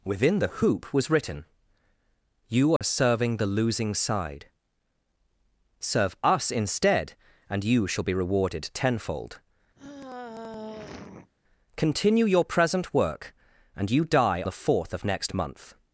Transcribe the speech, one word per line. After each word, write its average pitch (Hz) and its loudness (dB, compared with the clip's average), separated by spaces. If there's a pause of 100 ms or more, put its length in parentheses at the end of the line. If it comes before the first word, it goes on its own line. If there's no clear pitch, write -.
Within 120 2
the 101 2
hoop - 0
was 139 0
written: 82 0 (1000)
'You 135 4
are - -2
serving 117 2
the 107 0
losing 107 0
side. 85 -4 (1300)
Serve 101 -2
us 170 2
instead 117 0 (340)
and 101 -4
you 117 4
shall 92 -4
be 92 0
rewarded 92 0
tenfold. 90 -4 (2250)
Continue 208 4
your 180 6
present 175 0
work, 92 0 (400)
and 98 -2
you 139 4
die 110 2
the 90 -4
fourth 98 0
of 87 -8
next 98 -4
month.' 85 -6 (200)